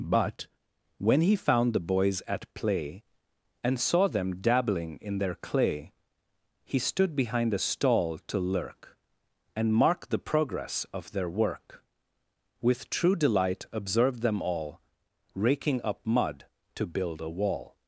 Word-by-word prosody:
But, - - 0 0.5
when 115 +9 +4
he 195 +6 +5
found 120 - +3
the - - +2
boys 95 +2 +1
at - - -5
play 80 +8 -2 0.6
And 125 +1 +1
saw 175 +10 +4
them 95 - -3
dabbling 100 -9 +1
in 100 -2 -4
their 95 -3 -1
clay, 75 - -1 0.7
He 135 - -1
stood 185 +5 +1
behind 120 -4 +1
a 100 - 0
stall 80 -2 +2
to 100 - -4
lurk, 95 +1 -4 0.6
And 110 0 +1
mark 165 +10 +3
the - - 0
progress 155 -2 -1
of - - -9
their 95 -4 -2
work; 105 +5 -3 0.8
With 125 +2 +1
true 180 +2 +3
delight 95 - +1
observed 115 +4 +1
them 110 -4 +1
all 80 -4 -4 0.6
Raking 130 +5 +1
up 105 - -3
mud 110 - 0 0.3
to - - -2
build 85 -2 -4
a 80 - -5
wall. 100 +5 -3
105 Hz, 140 wpm, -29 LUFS, 95-125 Hz, 0.8 s, he